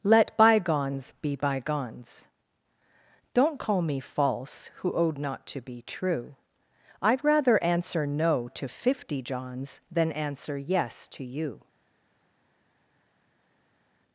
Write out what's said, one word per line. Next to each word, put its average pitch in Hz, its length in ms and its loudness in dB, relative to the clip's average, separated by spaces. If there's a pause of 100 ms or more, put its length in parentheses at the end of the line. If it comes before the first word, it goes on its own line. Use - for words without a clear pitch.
Let 220 320 6
bygones 156 840 4
be 143 140 0
bygones: 135 880 -4 (1080)
Don't 277 240 4
call 196 240 0
me 147 180 -2
false, 131 760 -2
who - 180 -2
owed 160 240 0
not 139 300 -6
to - 120 -8
be 123 220 -12
true: 139 540 -4 (680)
I'd 247 200 2
rather 294 400 4
answer 175 440 0
"No" 143 480 0
to 127 160 -6
fifty - 520 -2
Johns 127 680 -8
Than 165 220 2
answer 147 460 -4
"Yes" 139 500 -2
to - 160 -10
you. 131 380 -6 (2500)